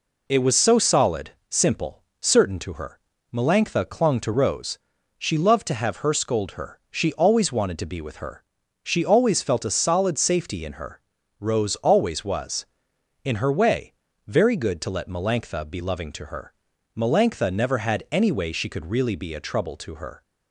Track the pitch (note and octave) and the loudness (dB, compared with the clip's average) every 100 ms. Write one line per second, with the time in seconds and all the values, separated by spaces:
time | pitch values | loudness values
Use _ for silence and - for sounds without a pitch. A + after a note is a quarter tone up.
0 | _ _ _ C3+ B2+ - - A#3 - D#3 | _ _ _ 2 4 4 6 4 6 4
1 | A2 D#2 C#2 _ _ - E3+ A2 D2 - | 4 2 -8 _ _ 2 2 2 -4 -8
2 | _ _ - B3 A2 F#2 - E2+ C#2 - | _ _ 4 4 4 0 -8 -8 -10 -12
3 | _ _ _ A#2 B2+ G3+ A3 A#2 F#2 - | _ _ _ -2 2 2 2 -2 -4 0
4 | D#3+ B2 A2+ A2 A#2+ C2+ - - _ _ | 2 2 0 2 2 0 -8 -12 _ _
5 | _ _ - D#3 F#3 A3+ - A#2+ A2+ F#2 | _ _ -4 0 4 2 0 -2 -2 -2
6 | D3 D3+ - A#2 F#2+ - C#2+ - _ - | -2 -2 -2 -2 -2 -8 -12 -14 _ -2
7 | E3 - F3+ A3+ G3+ A#2+ G2 E2+ F2 F2 | -2 4 4 4 2 0 -2 -4 -6 -6
8 | D2+ - C#2 - _ _ _ _ - F3 | -10 -10 -12 -12 _ _ _ _ -4 -2
9 | D3+ G#3+ B3 E3 - A#2+ A2 - - F3 | 4 4 4 0 0 0 0 -2 0 2
10 | F#3+ D3 - F3+ - F2+ D#2 - C#2 - | 0 0 0 0 -2 -8 -8 -10 -12 -14
11 | _ _ _ _ G#2 A2 G#2 - D3+ G3 | _ _ _ _ -2 0 0 0 4 4
12 | G2+ D#2 G2 E2+ C2+ - - _ _ _ | 2 -4 -4 -4 -4 -10 -10 _ _ _
13 | _ _ C#3 A2 C3+ C#3+ A3+ E2+ - _ | _ _ -6 -2 0 2 2 0 -6 _
14 | _ _ - A#2 A3+ G#3+ A2 F2 - F#2 | _ _ 0 2 4 2 0 -2 -4 -4
15 | - F2 G2 A#2 - D#2+ D2+ F2 F2+ F2+ | -6 -4 -2 -2 -4 -8 -6 -6 -4 -4
16 | D#2 - D#2 D2+ - _ _ _ _ - | -6 -10 -12 -12 -12 _ _ _ _ -4
17 | A#2 E3 A#3 - G2 F#2 B2 C3 G#2+ G#2 | 0 2 2 0 -2 0 0 0 0 -2
18 | - D#3+ A3 A#2 E2 E2 G#2+ F#2+ D#2 A#2 | -2 0 2 0 -2 -4 -6 -8 -4 -2
19 | B2 F2 E2+ D2+ - A#2+ E2 C#2+ - D2+ | 0 -2 -6 -8 -4 -4 -4 -10 -12 -10
20 | C#2+ - _ _ _ | -12 -12 _ _ _